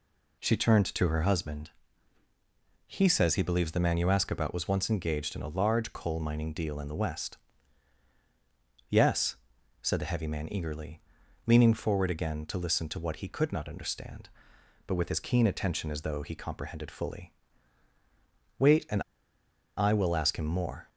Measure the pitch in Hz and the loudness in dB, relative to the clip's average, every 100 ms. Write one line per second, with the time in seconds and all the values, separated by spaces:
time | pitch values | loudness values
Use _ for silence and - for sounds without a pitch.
0 | _ _ _ _ - 110 - 107 98 - | _ _ _ _ 0 2 6 6 4 2
1 | 87 80 85 95 - 76 78 _ _ _ | 2 4 2 2 0 -8 -10 _ _ _
2 | _ _ _ _ _ _ _ _ _ - | _ _ _ _ _ _ _ _ _ 2
3 | 196 - 85 87 87 90 80 87 87 85 | 2 4 2 2 0 0 0 0 2 2
4 | 87 98 - 80 76 87 - 98 - 107 | 2 2 0 -2 -2 -4 -2 -2 0 -2
5 | 85 76 73 76 76 85 104 113 110 - | 0 -2 -4 -6 -6 0 0 0 -2 -6
6 | 85 80 78 76 78 78 78 73 73 78 | -4 -2 -2 -2 -4 -4 -4 -4 -6 -4
7 | 104 78 - - _ _ _ _ _ _ | -4 -4 -12 -14 _ _ _ _ _ _
8 | _ _ _ _ _ _ _ _ _ 104 | _ _ _ _ _ _ _ _ _ 4
9 | 139 - - - _ _ _ _ - 90 | 4 2 -4 -6 _ _ _ _ -4 -2
10 | 76 82 78 76 78 98 82 78 78 78 | -2 -4 -2 -4 -4 -4 -4 -6 -10 -14
11 | _ _ _ _ - 117 117 113 110 101 | _ _ _ _ 6 8 8 4 0 0
12 | 90 80 82 76 78 95 85 - 80 - | 0 0 -2 -2 -6 -4 -2 -2 -4 -4
13 | 82 78 92 - 156 82 78 76 - - | -4 -4 -8 -4 -2 -2 -6 -8 -8 -8
14 | - - - - - - _ _ - 90 | -10 -12 -16 -20 -20 -20 _ _ -4 -2
15 | 85 90 - 120 110 - 95 82 78 73 | 0 -4 0 4 4 2 -2 -2 -4 -4
16 | 78 73 73 85 - 78 73 76 76 - | -4 -4 -6 -8 -8 -8 -8 -8 -10 -6
17 | 82 85 90 _ _ _ _ _ _ _ | -6 -6 -14 _ _ _ _ _ _ _
18 | _ _ _ _ _ _ 139 156 - 101 | _ _ _ _ _ _ 6 6 2 -4
19 | - _ _ _ _ _ _ - 101 107 | -4 _ _ _ _ _ _ 0 2 2
20 | 90 82 78 - 78 87 87 69 - | 2 0 -2 -2 -2 -2 -4 -8 -14